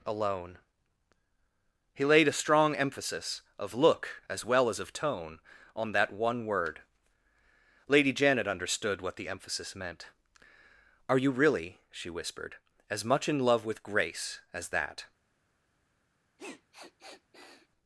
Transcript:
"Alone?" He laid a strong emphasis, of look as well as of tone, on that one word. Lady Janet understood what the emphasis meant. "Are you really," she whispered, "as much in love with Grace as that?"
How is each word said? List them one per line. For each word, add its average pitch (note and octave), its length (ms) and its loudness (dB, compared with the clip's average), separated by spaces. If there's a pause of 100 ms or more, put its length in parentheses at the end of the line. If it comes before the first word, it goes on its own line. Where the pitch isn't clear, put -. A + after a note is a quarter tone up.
"Alone?" G2 540 -4 (1400)
He C#3 120 -2
laid D3+ 240 6
a C3 40 -2
strong D3+ 400 4
emphasis, - 680 -4 (160)
of G#2 160 -8
look C3+ 560 2
as G2 160 -8
well B2 240 4
as G2 100 -4
of F2+ 140 -10
tone, E2+ 480 -6 (340)
on A2 160 -4
that G2+ 220 2
one A#2 320 -2
word. F2+ 360 -2 (1040)
Lady C#3 280 6
Janet B2+ 340 2
understood F#2 540 -4
what F2+ 160 -6
the F2+ 100 -10
emphasis - 480 -10
meant. F2 320 -10 (1000)
"Are C3 80 4
you C3+ 140 2
really," A#2+ 580 2
she - 200 -12
whispered, E2 480 -10 (300)
"as G#2 160 -6
much B2+ 240 2
in D3+ 120 0
love A#2+ 260 4
with A2 160 -4
Grace G2+ 580 -2 (140)
as F2 140 -8
that?" - 380 -6 (2750)